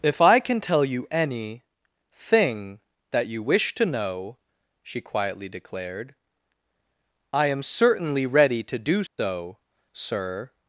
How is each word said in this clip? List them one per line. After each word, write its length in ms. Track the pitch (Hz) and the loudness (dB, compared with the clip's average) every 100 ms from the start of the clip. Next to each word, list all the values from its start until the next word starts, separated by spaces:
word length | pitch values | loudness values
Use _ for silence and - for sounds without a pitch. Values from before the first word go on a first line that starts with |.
"If 160 | 151 - | -2 6
I 200 | 170 240 | 6 6
can 200 | 254 233 | 4 -2
tell 240 | - 160 | 2 2
you 240 | 139 123 131 | 2 -2 -2
any 520 | 160 156 120 107 117 _ _ _ _ _ | -2 -2 -2 -8 -12 _ _ _ _ _
thing 680 | _ - 226 160 107 98 101 _ _ _ | _ 2 4 4 -2 -10 -14 _ _ _
that 160 | 123 113 | -2 -2
you 160 | 113 | -4
wish 320 | 110 196 - | 0 0 0
to 100 | - | -2
know," 540 | 208 123 101 92 95 127 _ _ _ _ | -2 0 -4 -6 -10 -16 _ _ _ _
she 200 | - 123 | -10 -10
quietly 480 | - 107 101 95 98 | -4 -4 -2 -6 -10
declared, 680 | 92 - 95 90 95 131 _ _ _ _ _ _ _ _ _ _ _ _ | -12 -10 -8 -8 -10 -12 _ _ _ _ _ _ _ _ _ _ _ _
"I 140 | 139 147 | 0 0
am 140 | 139 | 0
certainly 640 | - - 240 - 165 139 131 | -4 2 2 2 0 0 2
ready 380 | 139 143 120 | 4 6 2
to 140 | - 120 | -4 -4
do 260 | 110 202 | 0 0
so, 540 | 196 - 104 90 87 - _ _ _ | -2 -4 -4 -4 -8 -14 _ _ _
sir." 600 | - - 107 92 92 131 _ | -8 -4 -4 -4 -6 -10 _